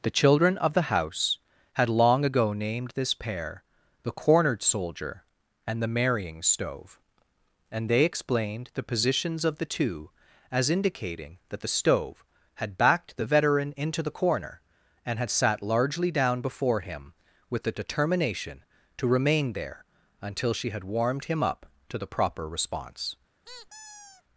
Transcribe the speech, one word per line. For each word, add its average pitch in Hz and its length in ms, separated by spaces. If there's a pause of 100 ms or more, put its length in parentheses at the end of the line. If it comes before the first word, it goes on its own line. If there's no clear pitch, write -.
The 110 80
children 156 460
of 156 160
the 165 160
house - 480 (360)
had 123 140
long 120 380
ago 123 300
named 110 420
this 135 180
pair 82 500 (380)
the 117 100
Cornered 151 500
Soldier 85 640 (440)
and 113 140
the 113 120
Marrying 107 480
Stove; - 560 (720)
and 113 200
they 127 160
explained 117 680
the - 160
positions 131 540
of 156 140
the 156 80
two 87 480 (400)
as 127 180
indicating 90 680 (100)
that - 120
the - 120
stove 92 500 (340)
had 104 200
backed 143 400
the - 80
veteran 143 500
into 156 280
the 151 100
corner 131 480 (420)
and 117 140
had 120 140
sat 107 320
largely 139 480
down 127 320
before 117 380
him 78 340 (340)
with 120 140
the 113 80
determination 139 920 (360)
to 123 100
remain 135 440
there 80 300 (380)
until 104 320
she - 160
had 95 140
warmed 117 420
him 160 180
up 87 220 (240)
to - 80
the 98 100
proper 85 400
response. - 680 (1200)